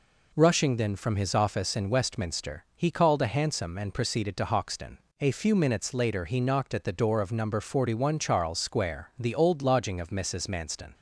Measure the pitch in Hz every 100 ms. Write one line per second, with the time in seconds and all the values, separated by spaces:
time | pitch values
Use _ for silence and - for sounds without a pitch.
0 | _ _ _ - 165 - 151 117 107 98
1 | 123 101 98 113 104 110 92 117 98 127
2 | 120 - 87 - 71 73 _ _ 170 -
3 | 170 147 120 139 156 - 87 87 101 -
4 | 120 120 101 95 113 107 - - 62 -
5 | _ _ 143 - 208 208 143 107 - 123
6 | 120 101 82 123 123 135 - 104 - 90
7 | 113 110 95 113 110 107 - 139 123 113
8 | 139 156 - 104 82 82 - 120 90 76
9 | - - 120 113 170 160 131 127 107 90
10 | 85 98 90 90 - 90 80 - - -